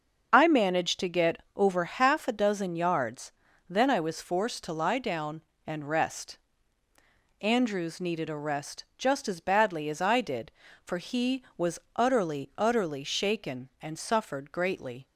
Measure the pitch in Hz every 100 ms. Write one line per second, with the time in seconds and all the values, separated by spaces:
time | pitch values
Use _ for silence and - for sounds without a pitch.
0 | _ _ _ 240 330 277 196 180 180 -
1 | 185 175 165 - _ - 196 180 170 -
2 | 262 311 - 214 208 202 190 170 175 165
3 | 117 113 - _ _ _ _ 180 269 220
4 | 156 156 - 180 208 - - 160 165 247
5 | 233 165 151 156 _ _ - 156 143 160
6 | 123 - - - _ _ _ _ _ _
7 | _ _ _ _ 202 240 240 196 165 -
8 | 180 160 156 151 151 143 - - - _
9 | 254 269 - 170 - 196 220 165 151 151
10 | 185 247 - 123 - _ - - - 180
11 | - 247 247 262 - - 175 165 _ -
12 | 247 262 170 147 135 - 220 240 175 139
13 | 143 - 202 220 - 127 131 _ 156 156
14 | - 220 - 139 143 - 185 185 131 123
15 | -